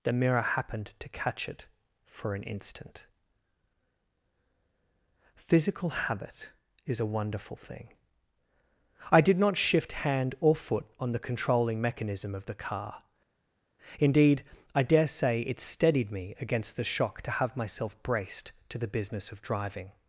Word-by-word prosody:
The 120 - 0
mirror 125 -1 +3
happened 110 -2 -3
to - - -12
catch - - -4
it - - -13 0.4
for 105 - -7
an 100 - -6
instant. 105 -3 -7 2.3
"Physical 170 +2 +2
habit 145 - -5 0.3
is 125 -3 +1
a 110 -2 -2
wonderful 105 -1 -5
thing. - - -16 1.2
I - - +11
did 190 +2 +6
not 205 -1 +3
shift 170 -3 +2
hand 130 -3 0
or 155 -2 +6
foot 110 -9 -4
on 125 -2 -3
the 120 - -5
controlling 120 -2 +1
mechanism 105 -4 -3
of 95 -1 -9
the - - -7
car. - - -8 1.0
Indeed, 145 -1 +6 0.3
I 140 - +4
dare 160 +4 +5
say 120 -5 +2
it 125 +1 -5
steadied 140 -10 +4
me 95 +1 -9
against 110 -3 -2
the - - -2
shock - - 0
to - - -5
have 130 -1 -1
myself 110 -1 -3
braced 110 -6 -3 0.2
to - - -7
the 120 -4 -6
business 105 -2 -2
of 105 - -15
driving. 100 -5 -6
120 Hz, 145 wpm, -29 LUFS, 105-135 Hz, 2.3 s, I